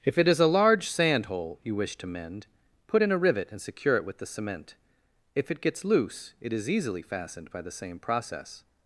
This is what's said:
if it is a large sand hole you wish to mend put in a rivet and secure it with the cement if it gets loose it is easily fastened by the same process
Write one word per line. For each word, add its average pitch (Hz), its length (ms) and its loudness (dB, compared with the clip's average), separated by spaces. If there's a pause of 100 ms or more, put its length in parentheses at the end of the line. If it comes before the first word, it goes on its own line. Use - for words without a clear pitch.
if - 140 2
it 170 100 6
is 170 120 4
a 165 80 8
large 202 420 4
sand 151 380 2
hole 87 380 -6
you 110 120 -4
wish 101 220 -2
to 95 100 -10
mend 87 400 -10 (400)
put 214 160 4
in 208 100 2
a 190 60 2
rivet 151 340 2
and 104 80 -12
secure 120 380 0
it 101 80 -2
with 95 140 -10
the 95 80 -8
cement 101 480 -8 (600)
if 139 140 -2
it 160 120 -6
gets - 220 -2
loose 185 560 0
it 113 140 -6
is 110 160 -4
easily 139 320 -2
fastened 85 500 -10
by 87 120 -10
the 87 80 -10
same 90 280 -12
process - 640 -6 (220)